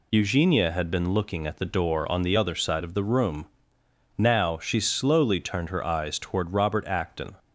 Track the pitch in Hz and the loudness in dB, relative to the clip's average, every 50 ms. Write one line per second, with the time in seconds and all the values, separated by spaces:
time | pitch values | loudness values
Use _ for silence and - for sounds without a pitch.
0 | _ _ 113 107 104 98 110 139 160 185 165 113 90 82 82 90 87 82 90 87 | _ _ 2 2 4 4 4 4 4 6 6 4 4 2 0 -2 -2 0 0 0
1 | 87 90 95 104 104 - - 82 78 76 73 - - - - 95 87 82 80 78 | 0 2 2 0 0 -2 -6 -4 -4 -6 -4 -4 -6 -2 0 0 0 2 0 -2
2 | 76 - 85 92 90 90 95 107 104 90 80 - - - 82 80 85 85 90 104 | 0 0 0 0 0 2 2 2 0 0 -2 -4 -2 -2 -2 -2 -4 -4 -4 -4
3 | 101 104 120 131 123 92 76 76 76 - _ _ _ _ _ _ _ _ _ _ | -2 0 0 0 0 0 -2 -6 -10 -12 _ _ _ _ _ _ _ _ _ _
4 | _ _ _ - 107 117 117 110 92 82 82 80 - - - 113 - - - - | _ _ _ 2 2 4 4 4 2 0 -2 -4 -4 -2 -2 -2 0 -2 -2 0
5 | - 135 156 165 151 113 101 87 - - - 90 85 80 92 87 - 87 82 80 | 0 2 2 2 2 2 0 -2 -2 -4 -6 -6 -4 -4 -4 -4 -2 -2 -2 -2
6 | 76 76 - - - - - 95 87 85 92 101 101 107 107 107 - - 95 87 | -2 -4 -6 -8 -8 -4 -4 -4 -2 0 0 0 0 2 0 -2 -2 -2 -4 -4
7 | 80 - - - 69 - - - _ _ | -4 -6 -8 -12 -12 -12 -12 -20 _ _